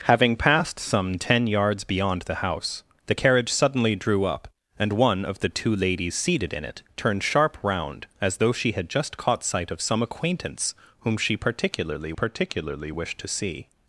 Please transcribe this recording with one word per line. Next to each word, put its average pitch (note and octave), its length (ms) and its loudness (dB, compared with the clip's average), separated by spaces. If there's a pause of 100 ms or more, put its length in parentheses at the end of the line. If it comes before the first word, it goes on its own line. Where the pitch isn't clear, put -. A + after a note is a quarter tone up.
Having A#2 320 6
passed - 420 2
some F#2+ 380 0
ten A#2+ 300 2
yards G#2 360 2
beyond F#2 400 0
the E2+ 120 -4
house, - 480 -4 (240)
the - 80 2
carriage B2+ 360 4
suddenly B2+ 440 2
drew G2 300 0
up, E2 220 -4 (300)
and G#2 160 0
one G2+ 320 4
of F#2+ 140 -6
the F#2+ 100 0
two - 260 0
ladies F#2 400 0
seated C3+ 380 0
in D2+ 100 -6
it - 180 -12 (140)
turned G2+ 280 0
sharp D3+ 400 2
round E2+ 440 -2 (120)
as F#2+ 180 0
though A2+ 140 4
she A#2+ 200 0
had F2+ 180 -4
just - 280 -2
caught - 260 0
sight F2 280 -2
of - 100 -6
some A2+ 200 0
acquaintance - 720 -4 (280)
whom A2 160 0
she - 180 0
particularly D#2+ 800 -2
particularly D#2 800 -4
wished E2 280 -6
to - 80 -10
see. D#2+ 400 -6 (220)